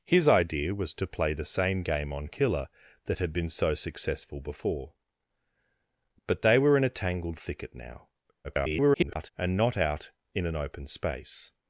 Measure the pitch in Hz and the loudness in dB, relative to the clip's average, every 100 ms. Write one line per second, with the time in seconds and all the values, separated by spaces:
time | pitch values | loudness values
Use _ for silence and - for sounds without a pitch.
0 | - 180 151 104 85 73 78 101 90 - | 4 6 8 6 4 0 -2 -2 -4 -4
1 | 95 - 78 76 76 - 92 95 85 76 | -6 0 0 0 -2 0 0 0 0 -2
2 | 73 71 76 - 135 78 67 _ - _ | -2 -6 -8 -2 0 0 -4 _ -20 _
3 | - - 87 87 85 - 85 76 82 - | -6 -2 -2 -2 -4 0 0 0 -4 -4
4 | - 76 - 73 71 - 107 76 67 _ | -4 -4 -8 -10 -10 -4 -4 -4 -8 _
5 | _ _ _ _ _ _ _ _ _ _ | _ _ _ _ _ _ _ _ _ _
6 | _ _ - 87 110 123 143 143 131 - | _ _ -2 2 4 6 6 4 4 0
7 | 92 90 85 82 - - - - 60 60 | -2 -2 -4 -6 -8 -8 -10 -12 -14 -16
8 | _ _ _ _ - 71 69 76 143 139 | _ _ _ _ -6 -2 -2 2 4 4
9 | - - - - 90 92 117 101 78 73 | 2 -2 -10 -4 -2 2 2 2 0 -2
10 | - _ _ 101 87 78 71 - 69 - | -8 _ _ -4 -2 -2 -4 -8 -10 -4
11 | 87 65 - - - _ | -4 -4 -10 -14 -14 _